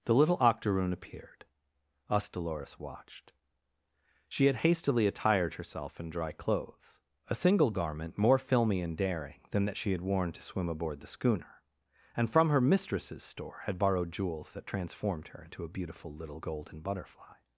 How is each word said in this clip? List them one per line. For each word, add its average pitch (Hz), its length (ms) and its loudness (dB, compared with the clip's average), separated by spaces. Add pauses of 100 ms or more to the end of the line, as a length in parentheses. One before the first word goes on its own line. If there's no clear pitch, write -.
The 113 100 4
little 151 240 6
octoroon 95 540 4
appeared - 520 -12 (640)
us 104 180 2
Dolores 80 520 -6
watched; - 540 -14 (920)
she - 200 2
had 135 200 2
hastily 127 380 4
attired 98 480 2
herself - 460 -10
in 82 100 -6
dry 80 220 -4
clothes, - 680 -4 (300)
a 120 60 0
single 180 340 4
garment 82 480 -2
more 120 220 6
filmy 113 420 2
and 85 160 -4
daring 85 440 -2 (100)
than 101 140 2
that 101 120 -4
she - 140 -2
had 87 100 0
worn 92 300 0
to - 100 -12
swim 90 280 -4
aboard 80 320 -4
the - 120 -12
schooner, - 480 0 (560)
and 117 140 0
from 160 180 6
her 147 120 4
mistress's 123 640 0
store - 420 -12
had 95 120 -2
borrowed 92 340 2
jewels 85 420 -4
that 85 120 -12
transformed 90 640 -4
her - 140 -14
into - 200 -10
a 90 140 -8
beautiful 82 340 -8
little 76 280 -10
golden 78 420 -8
butterfly. - 560 -8 (220)